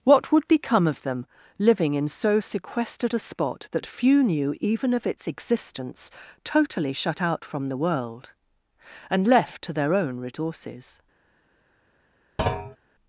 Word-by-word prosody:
What 275 +2 +6
would 310 -1 +5
become 230 - +4
of 155 - -2
them 130 -2 -5 0.3
living 200 -8 +4
in 145 0 0
so 210 +8 +2
sequestered 225 +4 -2
a 230 - +1
spot - - -3
that - - -3
few 275 +3 +4
knew 145 - +1
even 235 +4 0
of 245 - -1
its - - -4
existence 180 - -2 0.4
totally 210 - +1
shut 165 +5 -2
out 170 -3 -1
from 140 -3 -6
the 135 -1 -4
world, 130 -7 -3 0.8
and 190 +1 +2
left 245 -1 +4
to 165 - -6
their 150 +4 +1
own 145 -11 -1
resources? 125 0 -8
175 Hz, 140 wpm, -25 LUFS, 145-235 Hz, 0.8 s, What